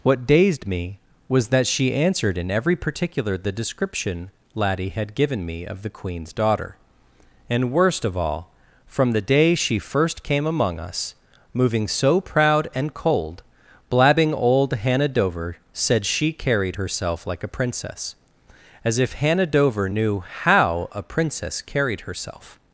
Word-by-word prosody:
What 130 -1 +3
dazed 155 - +5
me 90 0 -5 0.3
was 130 -4 +2
that 130 -1 +4
she 130 -1 +2
answered 140 - +1
in 90 +1 -4
every 115 - +1
particular 155 - -3
the 100 +3 -4
description 100 - -4 0.3
Laddie 95 -3 -2
had 105 -1 -6
given 135 -10 0
me 85 +1 -8
of 100 +1 -11
the 110 - -6
Queen's 85 -6 -9
daughter. 110 0 0 0.7
And 120 +1 0
worst 180 +3 +3
of 100 -5 -2
all, 85 0 -4 0.4
from 130 -3 +1
the 110 - +1
day 150 - +5
she 120 -9 +1
first 160 +10 -1
came 145 0 0
among 130 - -1
us, 85 - -5 0.4
moving 115 -3 +1
so 135 - +3
proud 155 -4 +3
and 135 +3 -4
cold, 85 - -1 0.5
blabbing 150 +5 +5
old 135 +2 +3
Hannah 130 +4 +1
Dover 85 - -2
said 115 -5 +1
she 155 +10 +1
carried 105 - -1
herself 85 -4 -4
like 90 -1 -7
a - - -6
Princess 125 -2 -5 0.7
as 115 +2 +1
if 130 - +1
Hannah 165 +6 +2
Dover 140 -10 +2
knew 105 -1 -1 0.2
HOW 85 +1 +4
a 105 -1 -7
Princess 160 -3 -3
carried 140 -8 -2
herself! - - -11
120 Hz, 155 wpm, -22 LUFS, 95-145 Hz, 0.7 s, dazed